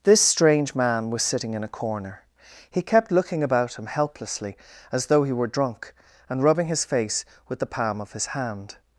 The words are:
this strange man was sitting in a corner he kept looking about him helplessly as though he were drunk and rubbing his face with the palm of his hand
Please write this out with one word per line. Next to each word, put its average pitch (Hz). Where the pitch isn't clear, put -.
this 208
strange 151
man 117
was 117
sitting 117
in 107
a 107
corner 101
he 180
kept 220
looking 175
about 123
him 107
helplessly 113
as 127
though 147
he 139
were 120
drunk 123
and 131
rubbing 156
his 160
face 117
with 127
the 131
palm 110
of 101
his -
hand 104